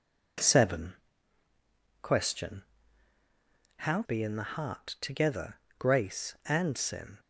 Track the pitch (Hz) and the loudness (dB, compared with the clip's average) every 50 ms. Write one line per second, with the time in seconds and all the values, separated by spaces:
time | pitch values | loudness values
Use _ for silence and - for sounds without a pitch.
0 | _ _ _ _ _ _ _ - - - - 143 113 95 92 80 82 90 - _ | _ _ _ _ _ _ _ 0 2 6 8 8 6 6 2 -6 -8 -10 -12 _
1 | _ _ _ _ _ _ _ _ _ _ _ _ _ _ _ _ _ _ _ _ | _ _ _ _ _ _ _ _ _ _ _ _ _ _ _ _ _ _ _ _
2 | - - 143 107 - - - - 85 - - 95 - _ _ _ _ _ _ _ | 0 2 2 2 2 -2 -6 -6 -8 -8 -10 -12 -16 _ _ _ _ _ _ _
3 | _ _ _ _ _ _ _ _ _ _ _ _ _ _ _ - - 156 160 202 | _ _ _ _ _ _ _ _ _ _ _ _ _ _ _ -6 -2 -2 0 -2
4 | 233 - 117 110 110 107 107 107 101 - - - 156 127 - - _ - - _ | -2 -2 -2 -2 -2 -2 -4 -4 -6 -6 -6 -6 -6 -6 -8 -8 _ -14 -12 _
5 | - - 135 - 151 156 127 92 80 - - _ _ _ _ _ - 127 135 135 | -10 -10 0 2 2 2 2 -2 -8 -8 -12 _ _ _ _ _ 2 4 4 4
6 | 104 101 - - - - - - _ - 147 165 185 165 123 - - - - 90 | 2 -2 -8 -10 -10 -10 -12 -12 _ 0 0 2 2 0 0 -2 -4 -6 -6 -8
7 | - - 101 - _ | -12 -14 -18 -20 _